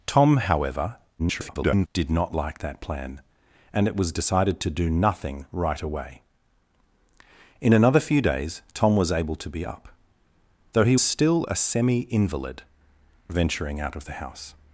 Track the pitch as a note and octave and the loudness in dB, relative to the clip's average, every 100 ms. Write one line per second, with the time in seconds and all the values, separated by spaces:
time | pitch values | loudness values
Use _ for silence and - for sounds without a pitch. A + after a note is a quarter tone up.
0 | - C#3 C#3+ C#3+ G2 D#2 C#2 C2 E2 - | 0 4 4 4 2 0 0 -4 -6 -8
1 | _ - E2+ - - - D2 G2 F#2 F#2 | _ -4 -4 -4 -8 -2 0 2 0 -2
2 | D2+ E2 F2 D#2+ D2+ - D#2 C#2+ - C#2+ | 0 0 0 -4 -6 -8 -12 -10 -10 -8
3 | C2 C2+ _ _ _ _ _ G#2+ G#2 G2 | -8 -14 _ _ _ _ _ -2 0 0
4 | F2 - - F#2 F#2+ F2 - D#2 E2+ E2 | -2 -2 0 2 2 0 -4 -2 0 2
5 | G#2 F#2+ C#2+ C#2 C#2+ F2 E2 D2+ D#2+ D2 | 0 0 -10 -10 -12 -4 -4 -4 -6 -8
6 | C2+ - _ _ _ _ _ _ _ _ | -10 -18 _ _ _ _ _ _ _ _
7 | _ _ - - - _ B2 A2 A#2 C#3 | _ _ -20 -20 -20 _ 4 6 6 4
8 | - D3 G2+ C2+ D#2 - _ - G#2+ G#2 | 2 0 2 -2 -6 -10 _ 0 4 4
9 | E2+ E2+ D#2+ D#2 D#2+ D#2+ E2+ - - _ | 2 0 -2 -6 -8 -8 -10 -12 -18 _
10 | _ _ _ _ _ _ _ A2+ G#2+ B2+ | _ _ _ _ _ _ _ 2 4 4
11 | - - D#3 E3+ - - - A#2+ B2 B2 | 2 0 2 2 0 -2 -2 0 2 0
12 | - A2+ G2 D2+ C2 C2 - _ _ _ | 0 2 2 0 -8 -12 -20 _ _ _
13 | _ _ - E2+ D#2+ - D2 D2 D2 C#2+ | _ _ -4 0 0 0 -6 -4 -6 -8
14 | C#2+ C#2+ C2+ - - - _ | -12 -12 -12 -14 -20 -20 _